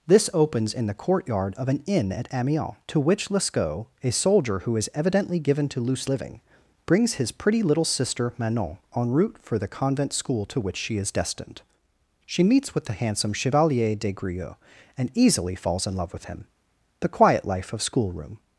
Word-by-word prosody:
This 215 +6 +7
opens 120 -10 +2
in 120 -3 -3
the 100 - -4
courtyard 105 - -1
of 130 0 -4
an 140 - 0
inn 190 - +1
at 115 +6 -6
Amiens 140 +5 -1
to 160 - +1
which 180 +8 +2
Lescaut, 195 - -1 0.2
a 125 - 0
soldier 145 - +3
who 115 +6 -2
is 110 -2 0
evidently 180 +2 +1
given 145 -1 +1
to 135 -2 -5
loose 130 +2 -2
living, 135 -2 -4 0.5
brings 230 +8 +4
his - - -2
pretty 225 +2 +1
little 165 -2 +3
sister 125 -4 0
Manon 115 -5 -3 0.2
en 120 0 0
route 175 - +2
for 115 - -3
the 100 - -4
convent 135 +4 -2
school 110 -7 -1
to - - -3
which 90 -2 -5
she 110 - -3
is 100 0 -2
destined. - - -5 0.6
She 175 - +2
meets 270 +7 +4
with 155 - -3
the 115 - -5
handsome 105 0 -1
Chevalier 130 -4 +3
des 105 -2 -4
Grieux, 95 -2 -8 0.4
and 125 -1 -2
easily 215 - +4
falls 90 +1 -2
in 95 -2 -4
love 90 -2 -5
with - - -12
him. - - -12 0.6
The - - 0
quiet - - +5
life 95 +1 -5
of 110 - -5
schoolroom 105 -3 -3
125 Hz, 190 wpm, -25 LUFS, 105-160 Hz, 0.6 s, This